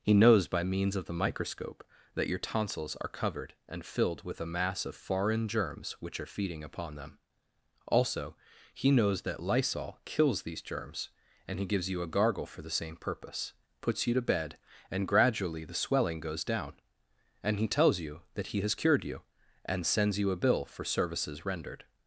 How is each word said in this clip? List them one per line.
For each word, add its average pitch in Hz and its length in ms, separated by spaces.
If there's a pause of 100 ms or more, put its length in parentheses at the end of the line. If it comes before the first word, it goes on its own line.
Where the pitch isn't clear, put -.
He 104 120
knows 104 340
by 87 160
means 98 320
of 92 100
the 87 80
microscope - 720 (320)
that - 120
your 90 120
tonsils 92 600
are - 80
covered - 440 (160)
and 90 160
filled 90 380
with 90 180
a 82 40
mass 90 400
of 71 100
foreign 107 520
germs 101 520
which 85 200
are - 60
feeding 85 380
upon 80 320
them; 71 240 (680)
also 80 480 (380)
he - 160
knows 104 320
that - 220
lysol 98 640
kills 139 380
these 82 180
germs, - 480 (360)
and 92 140
he 98 60
gives 92 240
you 90 120
a 85 60
gargle 98 380
for - 160
the 80 80
same 80 260
purpose, - 560 (300)
puts - 260
you 120 60
to 123 80
bed, 85 360 (320)
and 98 160
gradually 98 600
the 82 80
swelling 87 480
goes 80 240
down, 90 300 (680)
and 101 160
he 110 80
tells 139 320
you 78 220 (140)
that 101 120
he 101 140
has 104 140
cured 156 300
you, 67 180 (440)
and 92 180
sends 104 360
you 98 100
a 95 60
bill 98 280
for - 200
services 82 600
rendered. 80 420 (220)